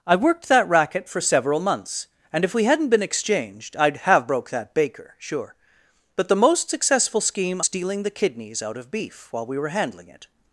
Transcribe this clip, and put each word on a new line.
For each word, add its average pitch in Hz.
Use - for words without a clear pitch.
I 175
worked 320
that 247
racket 160
for 185
several 143
months, 165
and 165
if 180
we 233
hadn't 294
been 220
exchanged, 113
I'd 151
have 170
broke 123
that 113
baker, -
sure. -
"But 190
the 196
most 302
successful -
scheme 185
stealing 190
the 202
kidneys 117
out 110
of 127
beef -
while 117
we 135
were 147
handling 110
it. -